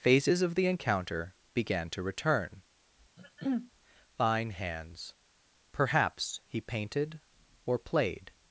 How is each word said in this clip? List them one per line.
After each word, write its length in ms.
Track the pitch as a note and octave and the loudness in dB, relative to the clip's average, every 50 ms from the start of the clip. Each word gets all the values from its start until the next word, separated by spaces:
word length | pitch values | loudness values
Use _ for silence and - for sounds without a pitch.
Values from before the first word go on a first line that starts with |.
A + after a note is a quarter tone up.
Phases 400 | - B2 C3 C#3 - E3+ F3 F3+ | 8 8 6 6 6 4 4 4
of 140 | F#3 E3+ E3+ | 2 0 2
the 100 | F#3 F#3 | 0 0
encounter 680 | F3+ F#3 F3 - A#2 G#2 F#2+ F2+ - E2+ E2 E2 F#2 - _ _ _ _ | 0 0 0 0 0 0 0 0 -2 -4 -4 -4 -6 -12 _ _ _ _
began 340 | B2 A2+ - G2 E2+ E2 E2+ | -2 0 0 -2 -2 -2 -4
to 100 | - G2 | -6 -4
return. 640 | F2+ F#2+ - - - D#3 D3 A2+ F2 - - G2 _ _ _ _ _ _ _ _ - _ _ - F#3 - _ - - C#4 B3+ A#3 - - _ _ _ _ - - - _ _ | -4 -4 -4 -2 0 2 2 2 0 -4 -10 -18 _ _ _ _ _ _ _ _ -20 _ _ -20 -20 -20 _ -8 -4 -2 -2 -2 -4 -8 _ _ _ _ -20 -20 -20 _ _
Fine 340 | - A#2+ A2+ A2+ A2+ A2+ A2+ | 0 2 2 2 0 -2 -4
hands; 640 | G2+ E2+ G2 F2 E2 D#2+ D#2+ E2 E2 - - - - _ _ _ _ _ _ _ _ _ _ _ | -6 -6 -6 -4 -4 -6 -8 -12 -14 -14 -16 -16 -18 _ _ _ _ _ _ _ _ _ _ _
perhaps 720 | - - C#3 A#2+ C#3+ D#3 A#2+ E2 - - - - - - _ | 0 0 0 2 4 2 2 2 0 -6 -8 -8 -8 -12 _
he 140 | _ - A2+ | _ -6 -6
painted 640 | - - B2 A2 G#2+ G#2 - C#3+ D3+ D#3+ D#3+ D3+ _ _ _ _ _ _ - _ _ | -4 -2 -4 -4 -4 -2 -2 -2 -2 -2 -6 -16 _ _ _ _ _ _ -20 _ _
or 140 | A#2+ B2 B2 | -2 -2 -2
played. 540 | - - - D#3+ B2 F#2 - - - - _ _ _ _ | -2 0 2 2 2 2 -2 -6 -12 -18 _ _ _ _